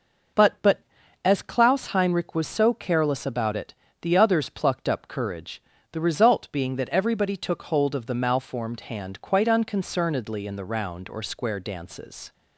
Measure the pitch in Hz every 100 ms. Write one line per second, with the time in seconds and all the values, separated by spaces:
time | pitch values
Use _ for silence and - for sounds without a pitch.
0 | _ _ _ - 208 - 208 - _ _
1 | _ _ - 196 - - 240 277 - 190
2 | 180 175 170 160 156 - 220 233 - 165
3 | 151 139 135 120 110 104 - _ _ _
4 | 170 175 214 170 139 - 143 127 - 110
5 | - - 113 85 80 - _ _ _ 165
6 | 170 151 226 214 - - 131 131 123 170
7 | 208 214 196 196 - 170 - 151 143 135
8 | 117 123 123 127 - 123 113 117 - 107
9 | 95 98 - 196 220 226 220 202 - -
10 | 170 147 110 107 101 101 92 110 98 87
11 | 92 107 107 - 117 101 90 90 87 -
12 | - - - _ _